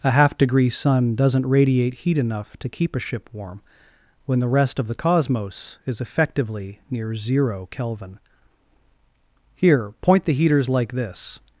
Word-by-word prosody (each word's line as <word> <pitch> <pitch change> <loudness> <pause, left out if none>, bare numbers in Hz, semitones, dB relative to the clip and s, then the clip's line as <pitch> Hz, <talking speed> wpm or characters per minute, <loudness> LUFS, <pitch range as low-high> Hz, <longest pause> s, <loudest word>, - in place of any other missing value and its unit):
A 135 - +3
half 145 +2 +5
degree 130 -1 +3
sun 125 -1 +2
doesn't 130 +2 +2
radiate 130 -2 +3
heat 165 +7 -2
enough 110 -6 -4
to 130 - -8
keep 170 +6 -4
a - - -1
ship 120 -2 -7
warm, 100 -3 -13 0.6
when 130 -1 0
the 125 - 0
rest 135 +1 +1
of 130 - -2
the 115 - -5
cosmos 130 - -1
is 125 -3 -5
effectively 110 -8 -3
near 110 -3 -5
zero 110 -4 -1
Kelvin. 110 -6 -8 1.4
Here, 140 - +3
point 185 0 +4
the 160 - +2
heaters 145 -2 +3
like 125 -2 -1
this." 120 -7 -6
125 Hz, 155 wpm, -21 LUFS, 110-140 Hz, 1.4 s, half